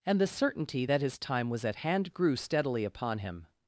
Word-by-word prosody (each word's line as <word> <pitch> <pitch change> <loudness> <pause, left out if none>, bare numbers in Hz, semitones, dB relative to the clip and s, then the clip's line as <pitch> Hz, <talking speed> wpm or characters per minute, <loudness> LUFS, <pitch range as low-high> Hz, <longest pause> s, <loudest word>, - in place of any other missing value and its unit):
And 195 +1 +3
the 195 - +5
certainty 155 - -1
that 140 +2 +3
his 135 -3 -2
time 125 -3 -1
was 120 0 -3
at 105 -1 -1
hand 180 - 0
grew 170 -7 +3
steadily 130 -7 0
upon 110 +2 -3
him. 85 -4 -9
135 Hz, 210 wpm, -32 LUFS, 115-165 Hz, -, the